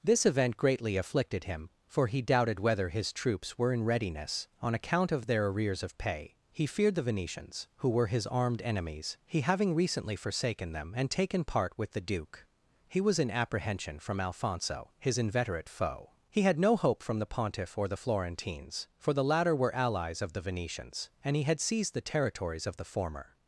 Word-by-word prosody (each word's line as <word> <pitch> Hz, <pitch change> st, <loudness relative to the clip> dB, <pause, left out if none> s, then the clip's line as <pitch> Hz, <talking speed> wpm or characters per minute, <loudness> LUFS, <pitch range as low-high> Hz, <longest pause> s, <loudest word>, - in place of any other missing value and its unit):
This 230 Hz, +3 st, +6 dB
event 130 Hz, -, +5 dB
greatly 120 Hz, -7 st, +2 dB
afflicted 95 Hz, -, 0 dB
him, 80 Hz, +1 st, -7 dB, 0.2 s
for 130 Hz, +9 st, +2 dB
he 135 Hz, 0 st, -1 dB
doubted 115 Hz, -4 st, +4 dB
whether 100 Hz, -3 st, +2 dB
his 110 Hz, +2 st, -2 dB
troops -, -, -2 dB
were 120 Hz, +1 st, +3 dB
in 120 Hz, -3 st, +1 dB
readiness, 105 Hz, -10 st, -1 dB
on 120 Hz, -, -1 dB
account 170 Hz, +10 st, +2 dB
of 135 Hz, -8 st, 0 dB
their 110 Hz, -4 st, +3 dB
arrears 100 Hz, -1 st, 0 dB
of -, -, -7 dB
pay; -, -, -4 dB, 0.2 s
he 155 Hz, -, 0 dB
feared 210 Hz, +6 st, +3 dB
the 170 Hz, -, +1 dB
Venetians, 105 Hz, -9 st, -4 dB
who 130 Hz, -, +1 dB
were 120 Hz, 0 st, +4 dB
his 120 Hz, -3 st, 0 dB
armed 125 Hz, -1 st, 0 dB
enemies, 85 Hz, -9 st, -3 dB
he 165 Hz, -3 st, +1 dB
having 185 Hz, +4 st, +3 dB
recently 165 Hz, -, +1 dB
forsaken 100 Hz, -2 st, -2 dB
them 80 Hz, +5 st, -8 dB
and 130 Hz, 0 st, 0 dB
taken 190 Hz, -1 st, +1 dB
part -, -, 0 dB
with 110 Hz, -3 st, -4 dB
the 105 Hz, -, -4 dB
duke; 85 Hz, -4 st, -6 dB, 0.4 s
he 185 Hz, -, 0 dB
was 200 Hz, -2 st, +4 dB
in 145 Hz, -6 st, +3 dB
apprehension 105 Hz, -9 st, -2 dB
from 95 Hz, +5 st, -4 dB
Alfonso, 90 Hz, -2 st, -3 dB
his 125 Hz, -2 st, +1 dB
inveterate 105 Hz, -7 st, 0 dB
foe; -, -, -4 dB, 0.2 s
he 210 Hz, -, +3 dB
had 190 Hz, -5 st, +5 dB
no 205 Hz, +7 st, +7 dB
hope 180 Hz, -, +2 dB
from 115 Hz, -3 st, -2 dB
the 105 Hz, -, -4 dB
pontiff 105 Hz, -6 st, -3 dB
or 100 Hz, -1 st, +1 dB
the 100 Hz, -, -3 dB
Florentines; 95 Hz, -, -3 dB
for 150 Hz, -, +1 dB
the 140 Hz, -, +2 dB
latter 160 Hz, +5 st, +4 dB
were 125 Hz, -5 st, +2 dB
allies 100 Hz, -11 st, 0 dB
of 100 Hz, -5 st, -3 dB
the -, -, -5 dB
Venetians, 90 Hz, -4 st, -6 dB, 0.2 s
and 140 Hz, +1 st, +2 dB
he 150 Hz, -, +2 dB
had 160 Hz, +1 st, +2 dB
seized 210 Hz, +1 st, +1 dB
the -, -, -4 dB
territories 100 Hz, -, -1 dB
of -, -, -5 dB
the -, -, -8 dB
former. 80 Hz, -8 st, -5 dB
115 Hz, 195 wpm, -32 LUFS, 95-145 Hz, 0.4 s, no